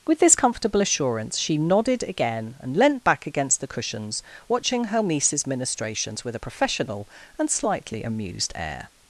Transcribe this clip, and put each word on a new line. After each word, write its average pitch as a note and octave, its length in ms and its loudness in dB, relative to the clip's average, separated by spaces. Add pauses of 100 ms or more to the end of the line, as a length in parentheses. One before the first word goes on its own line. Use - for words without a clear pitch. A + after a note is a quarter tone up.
With D#4 100 4
this E4+ 180 8
comfortable A#3 460 2
assurance, B2 580 0
she D#3 200 0
nodded G#3 480 2
again A2+ 560 -4
and C3 160 -4
leant C4+ 260 4
back - 240 2
against C#3 320 0
the C3+ 80 -6
cushions, G#2+ 560 -6 (240)
watching A#3+ 380 0
her A3 180 0
niece's D3+ 420 0
ministrations A2+ 800 -4
with A#2 140 -6
a A#2 80 -8
professional A2 680 -4 (300)
and D#4 120 0
slightly E3+ 520 -2
amused G#2+ 520 -4
air. D2+ 360 -8 (200)